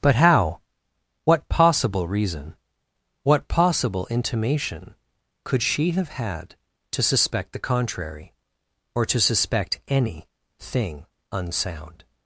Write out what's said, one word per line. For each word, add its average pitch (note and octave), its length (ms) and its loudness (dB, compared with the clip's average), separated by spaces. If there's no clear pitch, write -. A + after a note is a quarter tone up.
But C#3 140 4
how A#2+ 460 4
what D#3+ 220 4
possible G2+ 600 2
reason E2+ 480 -2
what C#3+ 260 2
possible C3 600 0
intimation A#2 880 -4
could B2+ 180 -2
she E3 300 0
have E3+ 180 -2
had F2+ 460 -8
to - 140 -2
suspect - 500 0
the - 60 -8
contrary, E2 760 -4
or A#2+ 100 2
to - 140 0
suspect - 680 0
any A2 400 -2
thing F2 480 -6
unsound? E2+ 720 -6